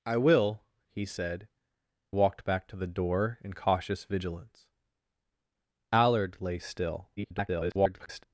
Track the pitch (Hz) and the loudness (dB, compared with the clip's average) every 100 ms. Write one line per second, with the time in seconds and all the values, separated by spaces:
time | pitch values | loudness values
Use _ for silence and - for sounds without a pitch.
0 | - 117 139 156 104 107 _ _ _ 107 | -2 2 6 6 4 -2 _ _ _ -8
1 | 101 - 87 90 107 _ _ _ _ _ | -8 -6 -6 -6 -10 _ _ _ _ _
2 | _ 98 98 - - 95 - 95 92 90 | _ 2 2 2 -2 -2 -4 -8 -6 -2
3 | 90 90 110 117 104 95 - 90 - 101 | 0 0 -2 -4 -12 -2 2 2 0 -8
4 | - 98 90 85 - _ _ _ _ _ | -4 -4 -4 -8 -14 _ _ _ _ _
5 | _ _ _ _ _ _ _ _ _ 110 | _ _ _ _ _ _ _ _ _ 4
6 | 123 117 95 - 90 87 - - 85 82 | 6 4 0 -4 -6 -6 -8 -4 -4 -4
7 | - - 101 - 101 85 87 95 95 92 | -10 -10 -8 -6 -4 -2 -2 2 2 0
8 | - - _ | -16 -18 _